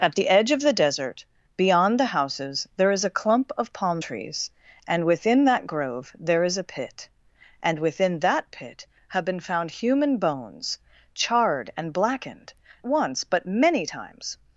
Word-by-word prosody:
At 150 Hz, -, +3 dB
the 195 Hz, -, +1 dB
edge 200 Hz, +4 st, +6 dB
of 300 Hz, -2 st, +3 dB
the 290 Hz, 0 st, +4 dB
desert, 140 Hz, -, 0 dB, 0.3 s
beyond 190 Hz, +5 st, +5 dB
the 275 Hz, -, +4 dB
houses, 140 Hz, -, -2 dB
there 190 Hz, +1 st, +4 dB
is 200 Hz, 0 st, +2 dB
a -, -, +1 dB
clump 230 Hz, +8 st, +1 dB
of 235 Hz, -, -4 dB
palm 175 Hz, -4 st, -2 dB
trees, 160 Hz, -, -6 dB, 0.4 s
and 170 Hz, 0 st, +1 dB
within 195 Hz, -, +4 dB
that 255 Hz, -3 st, +3 dB
grove 135 Hz, -5 st, -6 dB
there 170 Hz, +1 st, +2 dB
is 180 Hz, +2 st, 0 dB
a 190 Hz, -, -4 dB
pit. -, -, -11 dB, 0.5 s
And 165 Hz, -2 st, 0 dB
within 165 Hz, +1 st, 0 dB
that -, -, +1 dB
pit -, -, -16 dB, 0.2 s
have 185 Hz, -1 st, -2 dB
been 185 Hz, -1 st, -3 dB
found 170 Hz, -1 st, -3 dB
human 270 Hz, -, +1 dB
bones, 140 Hz, -, -3 dB, 0.3 s
charred 235 Hz, -2 st, +1 dB
and 160 Hz, +1 st, -6 dB
blackened! 220 Hz, -, -3 dB, 0.3 s
Once, 270 Hz, -2 st, 0 dB
but 180 Hz, -1 st, -1 dB
many 255 Hz, -, +3 dB
times!' -, -, -9 dB
185 Hz, 165 wpm, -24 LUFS, 165-235 Hz, 0.5 s, edge